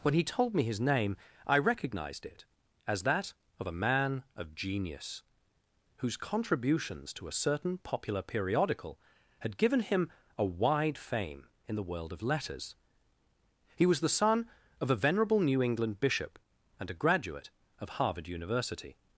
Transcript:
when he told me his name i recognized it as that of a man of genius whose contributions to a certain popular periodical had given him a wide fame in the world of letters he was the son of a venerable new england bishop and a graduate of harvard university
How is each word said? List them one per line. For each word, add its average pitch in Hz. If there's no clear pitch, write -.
when 147
he 165
told 247
me 165
his 110
name 117
i 139
recognized 123
it -
as 101
that 151
of 92
a 85
man 131
of 78
genius 95
whose 120
contributions 143
to 95
a 76
certain 165
popular -
periodical 101
had -
given 240
him 190
a 107
wide 135
fame 78
in 110
the 107
world 85
of 90
letters 123
he 175
was 175
the 160
son 220
of 123
a 131
venerable 202
new 135
england 113
bishop -
and 95
a -
graduate 104
of 101
harvard 87
university 87